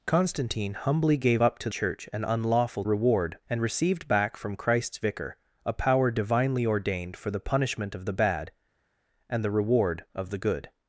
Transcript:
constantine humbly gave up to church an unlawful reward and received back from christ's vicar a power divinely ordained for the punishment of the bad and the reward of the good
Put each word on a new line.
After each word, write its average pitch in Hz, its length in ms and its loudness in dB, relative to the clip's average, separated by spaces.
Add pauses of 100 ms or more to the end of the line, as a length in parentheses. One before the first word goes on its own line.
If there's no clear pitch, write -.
constantine 120 680 0
humbly 156 420 2
gave 120 280 4
up 120 180 4
to 113 120 -4
church - 440 -4
an 107 120 -4
unlawful 113 600 0
reward 104 540 2 (120)
and 117 120 -2
received 165 460 -2
back 104 300 0
from 104 180 -8
christ's 120 420 0
vicar 98 400 -4 (280)
a - 80 -2
power 131 380 2
divinely 120 540 0
ordained 95 520 -2
for - 140 -6
the 98 80 -4
punishment 123 540 -2
of 95 120 -10
the 101 80 -2
bad 92 380 0 (760)
and 117 160 -2
the 104 60 0
reward 104 540 2 (100)
of 92 160 -6
the 98 80 -4
good 92 320 -2 (180)